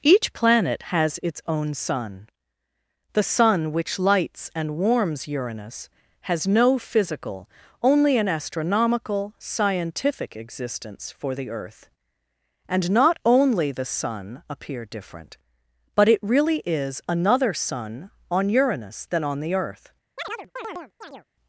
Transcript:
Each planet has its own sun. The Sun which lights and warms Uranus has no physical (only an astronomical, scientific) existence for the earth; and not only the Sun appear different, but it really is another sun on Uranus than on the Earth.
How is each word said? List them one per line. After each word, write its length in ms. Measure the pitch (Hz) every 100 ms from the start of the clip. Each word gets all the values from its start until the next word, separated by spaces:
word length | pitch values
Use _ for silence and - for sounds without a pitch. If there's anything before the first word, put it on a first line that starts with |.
Each 300 | 285 392 -
planet 500 | - 226 233 160 120
has 360 | - 175 156 -
its 200 | 170 - -
own 280 | 156 151
sun. 520 | 147 - 135 110 95 107 _ _ _ _ _ _ _ _
The 80 | -
Sun 500 | 196 - 226 190 156
which 280 | 156 160 -
lights 500 | 185 202 165 - -
and 200 | 160 156
warms 520 | 151 202 247 185 147 151
Uranus 640 | 143 123 110 104 - - _ _ _
has 260 | - 170 190
no 320 | 214 247 269
physical 680 | - 226 185 156 120 95 101 - - _
(only 340 | 247 294 294 247
an 100 | 208
astronomical, 1080 | 156 - 170 160 208 233 233 - 202 202 _
scientific) 1000 | - - 202 185 170 - 180 - 123
existence 760 | 110 113 - 123 - 113 101 -
for 240 | - 139
the 160 | 131 123
earth; 360 | 113 92 - - _ _ _ _ _ _ _ -
and 220 | 185 175
not 300 | 208 285 -
only 480 | 233 254 277 208 147
the 140 | 135
Sun 560 | 131 - 131 107 95 127 _
appear 380 | 143 - 127 110
different, 500 | 110 - 85 82 - _ _ _ _ _
but 160 | - 208
it 100 | 233
really 400 | 202 254 302 320
is 380 | - 156 135 135 -
another 460 | 170 180 254 247
sun 560 | 165 - 135 110 117 190 _ _
on 180 | 180 196
Uranus 560 | 233 269 151 101 -
than 180 | - 170
on 160 | 147 143
the 140 | 156
Earth. 380 | 190 135 98 _ _ _ - 679 453 - 508 453 359 311 _ 359 220 143 _